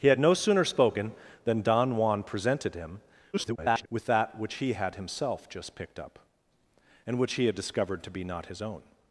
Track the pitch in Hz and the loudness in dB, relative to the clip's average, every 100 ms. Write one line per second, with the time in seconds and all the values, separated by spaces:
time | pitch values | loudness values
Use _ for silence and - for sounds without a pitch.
0 | 139 127 151 180 - 196 170 - 120 104 | 6 6 6 4 4 4 2 4 4 4
1 | 107 - - - - 113 107 113 131 113 | -6 -8 -20 -6 0 2 4 4 4 2
2 | 110 104 101 104 107 143 101 85 82 98 | 2 2 -2 -2 0 0 -2 -6 -10 -14
3 | _ _ _ 196 - 117 123 113 - 113 | _ _ _ -6 -4 -2 0 0 -2 -6
4 | - 110 113 110 107 - 135 110 95 - | 2 2 0 -6 -8 -4 -4 -2 -4 -6
5 | 92 - 139 92 - 92 - - 85 - | -10 -6 -4 -6 -10 -14 -14 -14 -14 -12
6 | 69 - _ _ _ _ _ _ _ _ | -16 -18 _ _ _ _ _ _ _ _
7 | - 123 127 - 120 95 - - 95 92 | -6 -2 -2 2 0 0 -6 -4 -2 -4
8 | - 92 92 87 - 92 107 87 - _ | -8 -10 -8 -8 -10 -10 -10 -12 -18 _
9 | _ | _